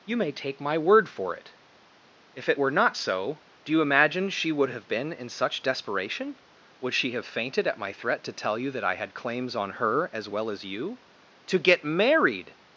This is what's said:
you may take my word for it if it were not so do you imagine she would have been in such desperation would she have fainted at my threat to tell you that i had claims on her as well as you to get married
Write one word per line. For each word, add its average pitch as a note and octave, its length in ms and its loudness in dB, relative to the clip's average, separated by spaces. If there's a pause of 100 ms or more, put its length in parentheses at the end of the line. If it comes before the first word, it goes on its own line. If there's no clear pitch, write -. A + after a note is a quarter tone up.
you A3+ 120 -2
may F3+ 140 2
take C#3 280 -8
my D3 180 0
word F#3 300 6
for F2+ 280 -4
it - 200 -20 (800)
if C3 140 -4
it C#3 100 2
were C3+ 140 2
not G#3 240 4
so G#2 440 -2 (260)
do D3+ 80 -2
you D#3+ 80 4
imagine D3+ 480 4
she D#3+ 220 -4
would C#3 180 2
have A#2 180 -10
been C3 240 -2
in B2 180 -12
such - 340 -2
desperation A2+ 760 -4 (420)
would B2+ 120 -2
she - 180 0
have A#2+ 140 -4
fainted C3 420 -2
at - 120 -2
my G2+ 120 -6
threat B2 320 -4
to A#2+ 100 -8
tell A2 240 -2
you C3 140 -4
that B2 120 -6
i F#2 120 0
had G2+ 180 -8
claims A#2+ 420 -6
on G2+ 160 -2
her B2 420 0
as G#2 160 -8
well G#2+ 220 -4
as G2+ 140 -8
you B2 360 -8 (480)
to F#3+ 100 2
get F3 260 6
married E3+ 680 2 (240)